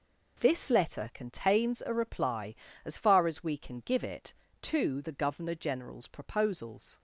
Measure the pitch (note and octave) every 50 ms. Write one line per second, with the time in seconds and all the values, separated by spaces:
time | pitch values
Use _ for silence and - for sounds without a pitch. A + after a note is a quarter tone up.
0 | _ _ _ _ _ _ _ - - B3+ E4+ - - - B3 G#3 E3 - - -
1 | G#2+ - _ - B2 B2 - - - F#3+ G3+ A3 A#3 A#3 A#3+ - - F#3 A#3 A#3
2 | A#3 _ - - D#3 C3 A#2+ A2 G#2 G#2 A2+ - - - - - - - - -
3 | - G#3+ G3 F#3 E3+ E3 D#3+ - - E3 D3+ - - - B2 A#2+ - - B3+ A#3
4 | D#3+ G2+ F2 - _ - - _ _ _ _ _ - - - D#4 A#3+ D3 C3 C#3
5 | C#3+ E3 C#3 - D3 C#3+ C#3 - E3+ E3+ E3+ E3 - D3+ C3+ B2+ B2 B2 B2 A#2+
6 | A#2 - - - C#3 - - G#3+ G#3+ G#3+ F#3 - A#2 A2+ A2 A2 - - - -